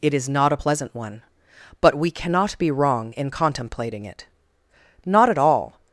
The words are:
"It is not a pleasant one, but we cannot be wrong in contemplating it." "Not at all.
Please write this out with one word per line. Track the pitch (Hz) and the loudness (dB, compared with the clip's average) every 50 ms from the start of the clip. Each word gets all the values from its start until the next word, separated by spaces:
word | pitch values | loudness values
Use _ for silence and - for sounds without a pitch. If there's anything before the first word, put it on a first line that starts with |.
"It | - 151 143 | 0 0 0
is | 139 127 | 0 -2
not | 135 139 143 139 147 147 | -2 0 2 2 2 0
a | |
pleasant | 143 - 147 147 147 143 - _ | 0 -2 -2 -2 -2 -4 -10 _
one, | 117 113 107 104 110 _ _ _ _ _ _ _ - - - - _ | -10 -10 -10 -12 -14 _ _ _ _ _ _ _ -20 -20 -20 -6 _
but | - 160 139 | 2 2 4
we | 147 160 170 | 4 -4 -4
cannot | - - - 175 170 180 196 208 - - | -4 -4 -4 -2 0 0 0 -2 -2 -2
be | 175 160 | -2 -2
wrong | 139 135 143 143 127 117 110 113 | 0 2 2 2 2 0 -4 -8
in | 113 143 139 139 | -8 -6 -6 -6
contemplating | - - 165 156 135 - 120 113 - - 120 117 110 104 104 | -2 -2 -2 -2 0 -4 -10 -10 -8 -8 -8 -8 -8 -10 -14
it." | 98 - - - _ _ _ _ _ _ _ _ _ _ _ _ _ _ _ _ | -14 -16 -18 -20 _ _ _ _ _ _ _ _ _ _ _ _ _ _ _ _
"Not | 180 190 214 240 247 | 2 4 6 6 6
at | 202 151 | 4 4
all. | 139 156 147 113 76 - _ _ _ _ | 4 4 4 2 0 -6 _ _ _ _